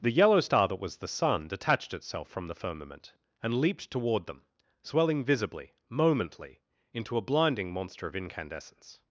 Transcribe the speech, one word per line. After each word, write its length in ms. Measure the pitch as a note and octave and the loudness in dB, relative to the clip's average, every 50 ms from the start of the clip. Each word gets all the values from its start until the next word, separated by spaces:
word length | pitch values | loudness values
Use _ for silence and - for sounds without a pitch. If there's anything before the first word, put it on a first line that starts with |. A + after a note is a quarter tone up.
| G#2 | 0
The 80 | A#2+ | 2
yellow 280 | A#2 D3+ G3 G#3+ G#3+ F#3 | 4 6 6 8 6 6
star 280 | - - C#3 A2 G2 | 4 4 4 4 4
that 120 | F#2 G2 F#2 | 4 2 -4
was 180 | G2 E2+ - | -6 -8 -8
the 100 | _ - | _ -10
sun 400 | E2+ - - E3 D3+ A#2 E2 D#2 | -10 -4 0 2 2 2 0 -2
detached 460 | D#2+ F#2+ - - - C#3+ - - - - | -6 -8 -4 0 0 0 0 0 -10 -10
itself 340 | E2+ - - - E2+ D2+ | -10 -10 -8 -8 -8 -8
from 200 | - - F#2+ F2+ | -8 -8 -8 -6
the 80 | E2 E2+ | -6 -8
firmament 580 | - - F#2 E2 D#2 D2+ C#2+ C#2+ C#2+ - - _ _ _ _ _ _ - | -6 -6 -8 -6 -8 -10 -12 -14 -18 -18 -20 _ _ _ _ _ _ -4
and 180 | A#2 A#2 B2 | -2 0 2
leaped 300 | D3 E3 D#3 - - _ | 0 0 0 -2 -10 _
toward 340 | - B2+ A#2+ A#2+ A2+ G#2 E2+ | -6 -4 0 0 0 0 -2
them, 160 | - C#2+ C#2 _ _ _ _ _ _ _ _ | -6 -12 -12 _ _ _ _ _ _ _ _
swelling 420 | _ - - D#3 E3 D#3+ D#3 D3 B2 | _ -2 0 2 2 2 0 0 2
visibly, 500 | B2 C#3+ A2+ G#2+ D#2+ - D#2 C#2 - _ _ _ _ | 0 2 2 0 -4 -4 -10 -12 -12 _ _ _ _
momently, 720 | A#2 C#3 D#3+ E3 D3+ B2 F2+ D#2+ - - D2+ C#2 - _ _ _ _ _ _ _ | 0 2 4 4 4 2 0 -4 -6 -14 -16 -16 -18 _ _ _ _ _ _ _
into 260 | - A#2 A2 - A#2+ | -8 -8 -6 -2 -2
a 100 | A#2 G2+ | -2 -2
blinding 440 | A2 C#3 D3+ E3 D#3 C3 G#2 F#2+ F2+ | 2 2 4 4 2 2 0 -4 -4
monster 360 | F2 F2+ F#2+ F2 - - - | -4 -4 -6 -6 -8 -10 -10
of 80 | D#2+ D#2 | -6 -6
incandescence. 840 | F#2+ F#2 E2 - F2 D#2+ D2 D#2+ D2+ - - _ _ - - - _ _ _ | -6 -6 -6 -8 -10 -10 -8 -10 -12 -12 -14 _ _ -20 -20 -20 _ _ _